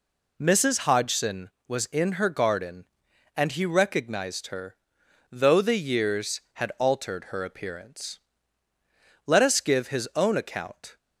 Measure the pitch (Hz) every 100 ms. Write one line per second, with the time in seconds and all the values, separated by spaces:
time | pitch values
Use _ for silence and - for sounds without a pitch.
0 | _ _ _ _ 151 190 269 262 - 127
1 | 123 - 113 98 92 _ - 123 110 147
2 | 180 180 202 143 113 101 90 90 - _
3 | _ _ _ - 151 135 185 170 202 -
4 | 117 107 95 - - 95 92 _ _ _
5 | _ _ _ 123 135 175 208 226 143 120
6 | 107 104 107 - _ - 117 - 131 135
7 | - 92 - 98 92 - 95 87 107 -
8 | - - _ _ _ _ _ _ _ _
9 | _ _ - 165 269 - - 131 123 135
10 | 117 151 202 180 - 101 85 - - -
11 | _ _